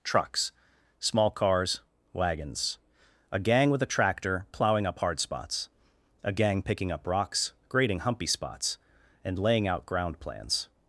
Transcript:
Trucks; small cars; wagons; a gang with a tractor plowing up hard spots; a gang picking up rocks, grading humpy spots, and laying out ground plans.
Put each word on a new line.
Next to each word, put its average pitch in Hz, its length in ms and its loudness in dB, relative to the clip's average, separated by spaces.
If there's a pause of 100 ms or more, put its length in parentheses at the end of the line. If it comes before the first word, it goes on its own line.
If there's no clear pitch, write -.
Trucks; - 480 0 (480)
small 107 320 2
cars; 92 500 0 (300)
wagons; 80 680 -2 (520)
a - 80 -2
gang 120 300 4
with 139 140 2
a - 80 -4
tractor 95 600 0
plowing 107 360 2
up 82 120 -4
hard 87 220 -2
spots; - 480 -6 (560)
a - 80 -2
gang 98 300 2
picking 101 280 -2
up 76 160 -6
rocks, 92 460 -2 (160)
grading 117 320 0
humpy 113 260 -2
spots, - 520 -6 (460)
and 92 140 -2
laying 107 300 2
out 90 180 -2
ground 90 320 -4
plans. 55 520 -8 (180)